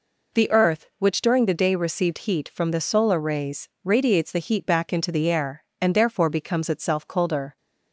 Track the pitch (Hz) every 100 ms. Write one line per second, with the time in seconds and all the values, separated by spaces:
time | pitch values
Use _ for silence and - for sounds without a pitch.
0 | _ _ _ - 220 220 180 156 - _
1 | 196 - 233 254 220 170 185 185 170 -
2 | 175 165 - 175 - - 165 165 - 214
3 | 220 170 151 151 143 143 - _ 180 220
4 | 254 185 156 175 - 220 - 165 165 170
5 | 165 160 165 170 139 143 _ _ 185 185
6 | 233 - 165 156 - 165 165 151 - 151
7 | - 185 170 151 139 _ _ _ _